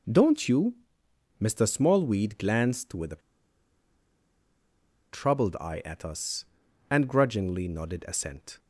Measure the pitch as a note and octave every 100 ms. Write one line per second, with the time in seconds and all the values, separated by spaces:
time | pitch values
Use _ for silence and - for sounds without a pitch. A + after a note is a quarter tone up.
0 | - B2 D4+ D4 - B2+ A3+ A#3+ _ _
1 | _ _ _ _ G#2+ - A2 - D3 G3
2 | C#3+ G2+ G#2+ - F#2+ A2 B2 B2+ - F#2
3 | D#2+ D#2 _ _ _ _ _ _ _ _
4 | _ _ _ _ _ _ _ _ _ _
5 | _ - C#3 C#3 G#2+ - E2 D#2+ - F2
6 | E2 D#2+ - - - _ _ _ _ C#3+
7 | C3 C3 C3 G#2+ F#2+ F2+ F2+ E2 D#2+ F2
8 | - - - C#2+ - -